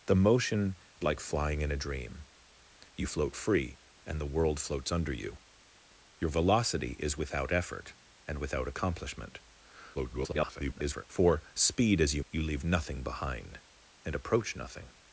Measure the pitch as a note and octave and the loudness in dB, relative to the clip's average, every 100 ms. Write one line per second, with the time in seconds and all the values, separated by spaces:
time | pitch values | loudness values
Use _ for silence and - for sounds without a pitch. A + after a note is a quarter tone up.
0 | - F#2+ G2+ B2 - G#2+ G2+ F#2 - - | 6 6 8 6 4 0 0 -2 -14 -2
1 | D#2+ D2+ - D2+ D2+ D2+ D2 C#2+ C#2+ C2+ | -2 -2 -2 -2 0 0 -2 -2 -4 -6
2 | A#1 C#2 D2 - - - - - - - | -8 -14 -18 -20 -20 -20 -20 -20 -18 -6
3 | D2+ E2 C#2+ - - F#2+ B1+ - - - | -4 0 -2 -2 2 2 2 -10 -20 -18
4 | - D#2 D2 D2+ D#2+ D2+ - C#2+ - E2+ | -6 -4 0 2 2 2 -2 -4 -2 -2
5 | D#2 B1 G1+ G1+ - - - - - - | -2 -4 -8 -10 -20 -20 -20 -20 -20 -20
6 | - - E2 D#2+ F2 A2 A#2 C#2 B1 B1+ | -20 -4 0 4 6 4 4 -2 -4 -4
7 | D2+ D2+ D2+ D2 C2+ F2 - G1+ - - | -4 -2 -4 -2 0 0 -2 -10 -14 -20
8 | - - - D2 C#2+ C#2 C2+ - F#2 E2+ | -20 -16 -8 -4 -2 -2 -4 -2 -2 -2
9 | - - - - - - - - - - | -8 -10 -12 -14 -20 -20 -20 -20 -8 -6
10 | B1 A#1+ C2+ D2+ D2+ - C#2 - D2 - | -4 -4 -2 -2 -2 -2 -6 -2 -4 -4
11 | - - F2 D#2+ - - - - A#2 F#2 | -8 4 6 6 0 0 0 4 4 6
12 | D#2 D2 - D#2+ D#2 D2 D#2+ F2+ - C2+ | 4 2 -2 -2 -2 -2 0 0 0 -6
13 | B1+ - C#2+ A#1 G1+ - - - - - | -6 -6 -6 -6 -10 -16 -20 -20 -20 -12
14 | - - - A2+ - - A#1 - - - | -6 -6 0 0 0 -8 -10 -12 -16 -20
15 | - | -20